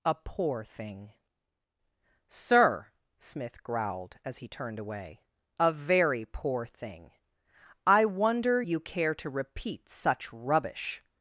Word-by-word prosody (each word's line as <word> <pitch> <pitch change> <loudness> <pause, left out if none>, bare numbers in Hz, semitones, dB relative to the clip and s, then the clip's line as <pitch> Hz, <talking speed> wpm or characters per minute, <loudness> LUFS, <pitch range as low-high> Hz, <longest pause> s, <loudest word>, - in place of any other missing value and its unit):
"A 160 -1 +2
poor 155 - -4
thing, 105 -2 -13 1.2
sir!" - - +5 0.3
Smith 120 0 -6
growled, 100 -6 -5
as 130 -2 -7
he 120 - -13
turned 115 -5 -8
away. 105 -3 -11 0.3
"A 165 -1 +5
very 150 -5 +3
poor 125 +1 -4
thing! 95 -9 -14 0.7
I 205 +3 +8
wonder 230 +5 +2
you 170 -9 -1
care 160 -1 -1
to 150 - -7
repeat 135 0 -7
such - - +1
rubbish!" 135 +8 -1
135 Hz, 120 wpm, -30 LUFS, 110-165 Hz, 1.2 s, I